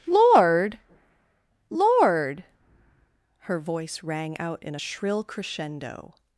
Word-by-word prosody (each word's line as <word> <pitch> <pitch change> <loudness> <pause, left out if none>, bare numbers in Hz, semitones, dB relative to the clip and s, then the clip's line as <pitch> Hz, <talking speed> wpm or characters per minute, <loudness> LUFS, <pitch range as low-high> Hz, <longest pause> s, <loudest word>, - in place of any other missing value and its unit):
Lord! 215 - +6 0.9
Lord!'' 305 - +3 1.0
Her 180 -4 -5
voice 165 0 -7
rang 155 -1 -7
out 165 -1 -8
in 150 - -11
a 145 - -9
shrill 205 +7 -4
crescendo. 155 - -10
170 Hz, 95 wpm, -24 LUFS, 155-215 Hz, 1.0 s, Lord